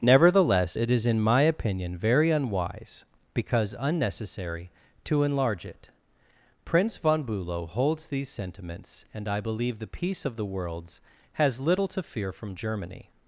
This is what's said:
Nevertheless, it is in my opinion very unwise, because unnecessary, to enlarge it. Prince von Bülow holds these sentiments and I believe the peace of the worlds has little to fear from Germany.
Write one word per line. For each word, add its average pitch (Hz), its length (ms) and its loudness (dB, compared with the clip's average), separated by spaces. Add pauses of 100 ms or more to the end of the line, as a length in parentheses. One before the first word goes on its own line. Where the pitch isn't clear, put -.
Nevertheless, 131 760 6
it 117 140 0
is 120 160 2
in 113 140 4
my 113 220 4
opinion 95 560 0
very 127 340 2
unwise, 107 720 -4 (300)
because 110 440 0
unnecessary, 101 960 -4 (320)
to 147 200 0
enlarge 135 420 0
it. - 240 -14 (760)
Prince 202 340 0
von 156 280 2
Bülow 87 420 -2
holds 135 400 0
these 139 220 -4
sentiments 92 840 -8
and 104 140 -6
I 104 140 -2
believe 110 380 -2
the 107 80 -6
peace - 380 -6
of 117 120 -2
the 107 80 -2
worlds 87 560 -6 (320)
has 135 260 2
little 180 300 2
to 185 140 -4
fear 98 280 -4
from 98 240 -8
Germany. 95 560 -6 (160)